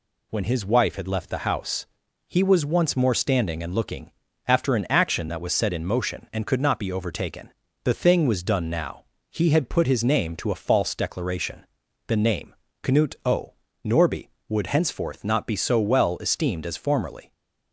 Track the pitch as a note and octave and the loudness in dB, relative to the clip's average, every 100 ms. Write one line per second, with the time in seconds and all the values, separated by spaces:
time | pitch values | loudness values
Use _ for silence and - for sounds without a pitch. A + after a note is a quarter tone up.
0 | _ _ _ G#2+ F2 B2 G2 A#2+ G2+ - | _ _ _ -4 0 -2 2 4 4 -2
1 | F2+ F#2 - D#2+ A2 E2 - - - _ | -4 -4 -4 -4 -2 -4 -4 -10 -10 _
2 | _ _ _ F3 F#3+ F#3 C#3+ E3+ D#3+ C3 | _ _ _ 0 4 2 4 0 2 2
3 | B2+ A#2 - C3 F#2+ D#2+ E2+ G2 G#2+ D2+ | 2 2 0 0 0 -2 -2 -2 -2 -8
4 | - _ _ _ - B2+ - A#2 - D3 | -10 _ _ _ 0 2 2 0 2 0
5 | F3+ - E2 E2+ F2 - G#2+ E2+ F2 A#2+ | 0 -2 -4 -4 -4 -2 -2 -2 -2 -2
6 | A2 - - A2 A2 B2 C#3+ B2 F#2+ F#2 | -2 -10 -8 -6 -2 0 0 -2 -2 -4
7 | F2 - F2+ - - _ _ _ - A#2+ | -6 -4 -6 -6 -18 _ _ _ -2 2
8 | F3 F3+ D3 F#2 F#2 G2 E2 E2 D2+ - | 4 4 4 2 0 0 0 -4 -6 -12
9 | _ _ _ - E3 D#3 B2+ E3+ C3 B2 | _ _ _ -2 2 2 2 0 2 2
10 | A#2 C#3+ E2 E2 G#2+ F#2 - A2 G2 - | 2 0 0 -4 -4 -4 2 2 2 -4
11 | G2 - F2+ F#2 - - _ _ _ _ | -4 -4 -4 -4 -6 -10 _ _ _ _
12 | - A2 A2 F2+ - _ _ _ - C#3 | -2 0 2 0 -6 _ _ _ 2 2
13 | D3+ - B2+ G#2 - _ _ _ G#2+ A#2+ | 2 -2 -2 -2 -4 _ _ _ 0 4
14 | E3+ F2 - _ _ G#2+ F2+ D#3+ F3 - | 4 0 -8 _ _ -2 0 0 0 -4
15 | E2 C#2 G2+ A2 - G2+ - A#2+ G#2 B2+ | -6 -4 -2 -2 -2 -4 0 2 4 2
16 | F#2+ F2+ - - D3+ E2+ E2+ - - C#3+ | 2 0 -4 -2 -2 -2 -6 -6 -2 -2
17 | D#2+ A#1+ - _ _ _ _ | -2 -10 -18 _ _ _ _